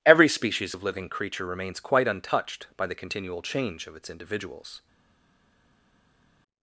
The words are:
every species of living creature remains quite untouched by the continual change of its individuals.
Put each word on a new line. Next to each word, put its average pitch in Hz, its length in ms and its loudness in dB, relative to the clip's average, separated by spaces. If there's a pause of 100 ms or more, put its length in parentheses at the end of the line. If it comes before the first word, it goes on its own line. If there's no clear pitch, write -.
every 160 220 10
species 101 460 -2
of 90 100 -10
living 95 280 -4
creature - 360 -6
remains 92 360 -8
quite 131 260 2
untouched - 600 -2 (100)
by 95 100 -2
the 87 80 -6
continual 92 460 -8
change 104 440 -6
of 80 120 -16
its - 120 -16
individuals. 87 720 -10 (1800)